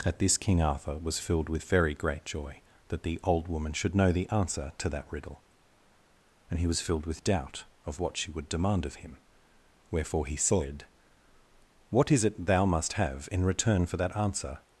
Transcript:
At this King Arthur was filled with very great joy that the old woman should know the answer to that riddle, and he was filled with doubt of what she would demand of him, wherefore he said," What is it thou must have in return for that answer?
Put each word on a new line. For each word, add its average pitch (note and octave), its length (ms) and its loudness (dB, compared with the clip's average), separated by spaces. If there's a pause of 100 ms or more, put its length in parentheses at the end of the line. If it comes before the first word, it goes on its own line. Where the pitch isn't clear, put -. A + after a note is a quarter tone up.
At - 160 0
this F#2+ 180 4
King F2+ 240 4
Arthur D2 360 0
was E2 220 -4
filled D#2+ 280 0
with D#2+ 160 -2
very E2+ 300 4
great D2 320 -4
joy C#2+ 360 -10 (260)
that - 160 -6
the E2 200 -4
old E2+ 240 0
woman D#2 240 -4
should E2+ 240 -2
know G2 160 6
the F2 180 0
answer E2 500 -2
to - 100 -2
that D2 220 -6
riddle, C#2+ 320 -10 (1040)
and D#2 100 -2
he E2+ 60 2
was E2+ 160 2
filled D#2+ 240 -2
with E2 180 -6
doubt D#2 420 -2 (200)
of - 140 -8
what E2+ 180 -2
she - 140 -6
would D2+ 180 -8
demand F2+ 360 0
of D2 100 -8
him, D2+ 220 -16 (760)
wherefore D#2+ 340 -2
he D2 100 -4
said," D2 500 -2 (1040)
What B2+ 200 4
is B2+ 120 6
it G2+ 240 0
thou F#2+ 180 6
must E2 280 2
have C#2 380 -2
in F#2 140 2
return F#2 400 4
for F2 120 -4
that F2+ 200 -2
answer? G2 440 -4 (200)